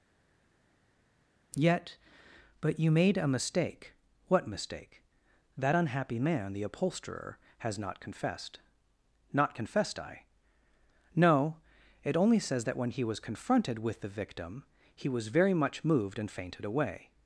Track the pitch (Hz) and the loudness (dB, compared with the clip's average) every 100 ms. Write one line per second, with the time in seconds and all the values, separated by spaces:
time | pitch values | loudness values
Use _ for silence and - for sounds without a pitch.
0 | _ _ _ _ _ _ _ _ _ _ | _ _ _ _ _ _ _ _ _ _
1 | _ _ _ _ _ - 165 175 - - | _ _ _ _ _ 2 2 2 -4 -20
2 | _ - - - _ _ 156 - 160 156 | _ -20 -20 -20 _ _ -4 2 4 6
3 | 185 190 147 127 - 185 120 - - _ | 4 4 0 0 0 -2 -2 -6 -20 _
4 | _ _ _ 180 117 98 - 82 - - | _ _ _ 2 2 -10 -8 -12 -12 -20
5 | _ _ _ _ _ - 135 170 165 135 | _ _ _ _ _ -4 0 2 2 -2
6 | - 117 143 156 98 98 101 - 185 - | -4 -2 0 0 -2 -4 -6 -2 -4 -4
7 | - 87 - - _ _ 117 101 98 - | -10 -10 -12 -14 _ _ -6 -4 -8 -8
8 | - - 131 87 - - _ _ _ _ | -14 -6 -6 -6 -12 -16 _ _ _ _
9 | _ _ _ 143 147 - 107 208 - - | _ _ _ 0 0 -2 -2 0 0 -6
10 | - - _ _ _ _ _ _ _ _ | -12 -14 _ _ _ _ _ _ _ _
11 | _ - 175 143 151 160 _ _ _ _ | _ 4 6 6 2 -4 _ _ _ _
12 | 143 156 208 226 - 127 117 - 120 120 | -2 2 6 4 2 -2 -2 -2 -4 -2
13 | 113 107 - 110 - 262 - 110 113 104 | -2 -2 -6 -8 2 2 2 -2 -4 -4
14 | 104 98 95 - 85 120 - _ _ - | -8 -6 -8 -8 -10 -10 -16 _ _ -8
15 | 147 123 107 139 196 180 139 - 156 151 | -4 -4 0 2 4 4 0 0 2 2
16 | 98 110 107 - 90 - 104 123 127 85 | 2 -4 -6 -6 -10 -8 -4 -2 -2 -4
17 | - _ | -16 _